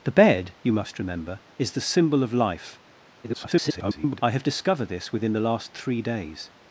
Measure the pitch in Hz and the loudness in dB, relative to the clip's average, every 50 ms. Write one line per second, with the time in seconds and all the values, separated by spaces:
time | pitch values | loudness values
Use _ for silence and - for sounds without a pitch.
0 | _ 139 131 190 214 208 120 92 95 95 - - - 123 110 107 95 - - - | _ 4 8 8 8 8 6 4 -2 -8 -12 -2 0 2 2 2 0 -4 -8 -6
1 | 104 92 90 87 80 85 92 104 - - - - 135 - - - - - - 180 | -6 -4 -4 -6 -6 -8 -10 -12 -14 -20 -6 -4 -4 -2 -2 -4 -4 2 4 4
2 | 170 156 147 139 131 110 117 123 117 101 87 - - - - - - - - - | 4 4 4 2 2 2 2 2 2 2 0 -4 -10 -18 -18 -20 -20 -20 -20 -20
3 | - - - - - 110 - - - - - 170 - 147 - - - 101 - - | -20 -20 -20 -18 -8 -8 -6 -6 -4 0 0 0 2 0 -4 -2 -2 -4 -2 0
4 | - 143 131 - - 120 110 135 - 147 - - - 190 190 143 117 - 95 90 | -2 -4 -2 0 0 0 0 0 -2 -2 -4 -2 0 0 0 0 -2 -6 -6 -8
5 | - - - 110 113 110 107 107 110 113 117 110 - - - - - 135 123 117 | -6 -6 -4 -2 -2 0 0 0 0 0 -2 -2 -4 -12 -16 -10 -4 -4 -4 -2
6 | 107 117 117 107 87 78 78 - - - - - - - | -2 -4 -4 -4 -6 -10 -12 -14 -18 -20 -20 -20 -20 -20